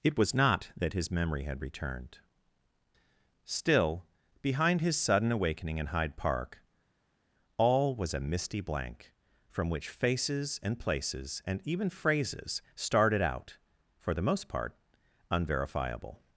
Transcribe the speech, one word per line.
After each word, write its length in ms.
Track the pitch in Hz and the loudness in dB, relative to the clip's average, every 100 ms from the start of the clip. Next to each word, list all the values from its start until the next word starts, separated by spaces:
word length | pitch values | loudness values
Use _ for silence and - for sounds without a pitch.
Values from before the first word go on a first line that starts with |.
It 140 | 135 - | 2 4
was 160 | 101 | 2
not 380 | 127 135 92 - | 4 4 2 -2
that 180 | - 82 | -2 0
his 180 | 92 85 | 0 0
memory 320 | 87 85 73 | 0 0 0
had 180 | 71 67 | -2 -4
returned. 580 | 67 - 69 64 62 - _ _ _ _ _ _ _ _ _ _ _ _ | -6 -6 -6 -6 -10 -18 _ _ _ _ _ _ _ _ _ _ _ _
Still, 600 | - - - 143 80 82 - _ _ _ | -10 -4 4 4 4 0 -10 _ _ _
behind 400 | 139 131 165 175 | -2 2 2 2
his 160 | 165 156 | 2 0
sudden 340 | - 101 113 | 2 4 4
awakening 460 | 117 87 80 82 78 | 2 2 0 -4 -4
in 120 | 76 | -2
Hyde 280 | 82 80 - | 0 -2 -2
Park, 460 | 80 64 64 - _ _ _ _ _ _ _ _ _ - | -2 0 -4 -14 _ _ _ _ _ _ _ _ _ 2
all 380 | 113 131 139 | 4 6 2
was 180 | 123 85 | 0 -2
a 60 | 71 | -2
misty 420 | 71 87 - 107 | -2 -2 -2 -6
blank, 520 | 90 73 62 57 - _ _ _ _ | -4 -4 -4 -12 -20 _ _ _ _
from 220 | - 85 | -2 0
which 180 | 78 - | -2 -4
faces 720 | - 123 127 - 143 143 - | -2 0 0 -2 -4 -4 -6
and 180 | 98 117 | -4 -4
places 640 | - 73 - 67 67 - - | -2 -2 -2 -8 -10 -8 -6
and 140 | 87 | -6
even 240 | - 175 202 | -4 -4 -4
phrases 720 | - 160 151 135 - - - _ | -2 0 0 -2 -6 -10 -12 _
started 460 | - - 113 110 107 | -12 0 4 6 4
out, 360 | 82 62 - - _ _ _ _ | 2 -2 -10 -20 _ _ _ _
for 160 | - | -4
the 80 | 82 | 0
most 260 | 104 196 - | 0 -2 -4
part 280 | 62 58 _ _ _ _ _ _ | -6 -6 _ _ _ _ _ _
unverifiable. 920 | 87 80 71 69 - 64 57 52 - _ | 0 2 0 0 -2 -2 -4 -12 -16 _